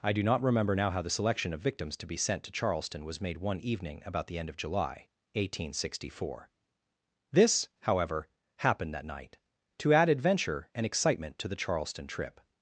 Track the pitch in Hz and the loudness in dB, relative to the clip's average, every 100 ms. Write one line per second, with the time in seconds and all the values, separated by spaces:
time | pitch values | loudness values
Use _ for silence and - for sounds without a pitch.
0 | 104 104 104 123 127 117 107 98 101 92 | 2 2 4 4 4 4 4 4 2 0
1 | 85 - 104 110 90 80 117 - 78 - | -2 0 0 0 -2 -2 -4 -4 -8 -8
2 | 80 - - 90 - - 113 80 - 76 | -8 -4 -2 -2 -4 -2 0 0 -2 -8
3 | 76 80 92 80 98 92 120 110 85 73 | -8 -6 -4 -2 -2 -2 -2 -4 -4 -8
4 | - 87 - 85 80 76 78 95 73 - | -4 -4 -4 -6 -6 -6 -2 0 -2 -4
5 | - _ _ 107 98 - 80 71 - - | -18 _ _ -2 -2 -4 -6 -4 -6 -6
6 | 71 - 78 60 - _ _ _ _ _ | -12 -8 -8 -8 -14 _ _ _ _ _
7 | _ _ _ 147 226 - - _ - 95 | _ _ _ 6 6 4 -2 _ 2 2
8 | 82 80 - _ _ _ 135 107 82 76 | 2 -2 -6 _ _ _ 0 2 -2 -6
9 | 76 71 - - _ _ _ - 151 151 | -8 -10 -12 -20 _ _ _ -2 4 6
10 | 170 139 156 196 - 73 - - 113 - | 6 4 4 2 0 -4 -6 -4 -2 2
11 | 165 120 78 - 95 92 - 82 76 - | 2 0 -4 -8 -8 -6 -2 -2 -2 -8
12 | 69 - 69 - _ _ | -10 -6 -8 -10 _ _